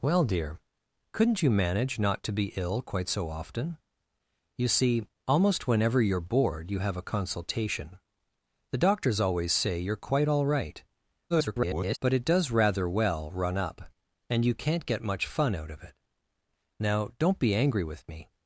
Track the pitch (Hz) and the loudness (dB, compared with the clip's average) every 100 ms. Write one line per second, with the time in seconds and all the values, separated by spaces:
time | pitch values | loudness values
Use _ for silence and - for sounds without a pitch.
0 | 139 180 127 90 76 78 _ _ _ _ | 2 2 2 0 -2 -8 _ _ _ _
1 | _ - 226 226 147 101 87 95 131 - | _ 0 2 4 4 4 4 0 0 0
2 | 104 98 - 101 101 - 87 107 - 92 | 0 0 -4 -2 -2 -2 -2 -2 -2 -4
3 | 90 104 82 80 80 - 156 160 _ _ | -2 -2 -4 -6 -6 -4 -4 -8 _ _
4 | _ _ _ _ _ - 120 - 127 117 | _ _ _ _ _ -4 0 2 2 0
5 | 104 _ - 151 202 190 - 113 113 127 | -4 _ 2 4 4 2 2 2 4 4
6 | 107 90 85 123 113 78 85 95 101 90 | 2 2 0 2 2 -2 -4 -2 -2 -4
7 | - 104 92 90 - - 107 - 82 92 | -4 -4 -2 -6 -6 -4 -4 -6 -8 -16
8 | _ _ _ _ _ _ _ 123 175 202 | _ _ _ _ _ _ _ 0 2 2
9 | 131 104 95 87 85 - 110 87 90 107 | 0 2 0 0 0 0 0 -2 -2 -4
10 | - 139 151 147 143 147 82 - _ _ | -2 0 2 2 2 0 -4 -10 _ _
11 | _ _ _ 170 147 120 90 92 92 - | _ _ _ 0 0 -2 -2 -2 -2 -2
12 | 127 131 127 180 147 113 107 98 90 95 | 0 0 2 0 2 2 4 2 0 0
13 | 107 80 78 90 90 92 90 - - _ | 0 -2 -6 -4 -2 -2 -4 -8 -18 _
14 | _ _ _ 117 120 117 147 165 - 110 | _ _ _ 0 0 0 -2 -2 -2 -4
15 | 110 95 - - 139 87 78 76 - _ | -2 -4 -4 -2 -2 -2 -6 -12 -14 _
16 | _ _ _ _ _ _ _ _ 107 104 | _ _ _ _ _ _ _ _ 0 0
17 | 104 _ 165 196 117 101 143 113 80 76 | -2 _ 0 2 2 4 2 2 -2 -8
18 | - 82 - _ | -12 -14 -16 _